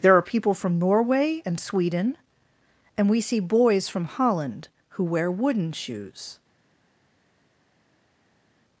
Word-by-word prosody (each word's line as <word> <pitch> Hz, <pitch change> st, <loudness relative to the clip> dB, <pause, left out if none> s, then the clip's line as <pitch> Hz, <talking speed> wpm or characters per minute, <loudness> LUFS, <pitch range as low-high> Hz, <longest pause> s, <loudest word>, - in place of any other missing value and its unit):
There 190 Hz, 0 st, +9 dB
are 175 Hz, -, +4 dB
people 210 Hz, +1 st, 0 dB
from 185 Hz, -3 st, -1 dB
Norway 260 Hz, -, +2 dB
and 170 Hz, -2 st, -3 dB
Sweden, 185 Hz, -, -1 dB, 0.8 s
and 205 Hz, -1 st, +3 dB
we 225 Hz, +2 st, +3 dB
see 225 Hz, +1 st, -1 dB
boys 210 Hz, 0 st, +3 dB
from 190 Hz, -3 st, -4 dB
Holland, 170 Hz, -, -2 dB, 0.2 s
who 190 Hz, -, -4 dB
wear 170 Hz, +1 st, -1 dB
wooden 210 Hz, -, -1 dB
shoes. 105 Hz, -9 st, -10 dB
195 Hz, 115 wpm, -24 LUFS, 175-230 Hz, 0.8 s, There